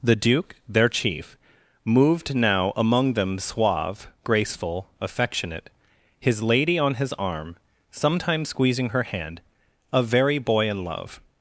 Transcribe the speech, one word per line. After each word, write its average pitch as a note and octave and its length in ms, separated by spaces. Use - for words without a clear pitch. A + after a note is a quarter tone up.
The A#2 120
Duke, A#2+ 400
their A2+ 220
chief, - 480
moved C#3+ 480
now G2+ 420
among A#2+ 380
them F#2+ 240
suave, F#2 720
graceful, F#2+ 640
affectionate, G2 720
his A2+ 220
lady C#3 380
on C#3 160
his B2+ 180
arm, E2+ 440
sometimes D#3 580
squeezing B2+ 440
her A#2+ 140
hand, E2 360
a B2+ 100
very C3 360
boy A2 300
in G2 160
love! - 360